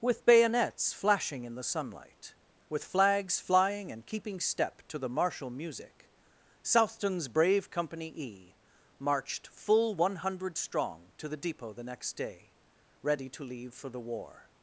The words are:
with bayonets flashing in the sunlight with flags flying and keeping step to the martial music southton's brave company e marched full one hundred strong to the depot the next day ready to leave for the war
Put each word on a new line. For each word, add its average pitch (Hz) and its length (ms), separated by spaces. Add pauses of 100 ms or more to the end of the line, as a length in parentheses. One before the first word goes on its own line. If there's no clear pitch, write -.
with 240 220
bayonets 233 680
flashing 180 500
in 120 100
the 120 80
sunlight 120 720 (340)
with 151 160
flags 196 560
flying 190 520
and 113 120
keeping 208 360
step - 480
to - 100
the 131 100
martial 139 440
music 135 580 (540)
southton's 196 640
brave 175 420
company 165 460
e 101 400 (420)
marched 139 480
full 220 500
one 180 200
hundred 180 420
strong 92 600
to 156 100
the 147 80
depot 131 380
the 117 100
next 123 300
day 104 400 (480)
ready 143 280
to 135 140
leave 123 300
for - 160
the 123 100
war 113 520 (120)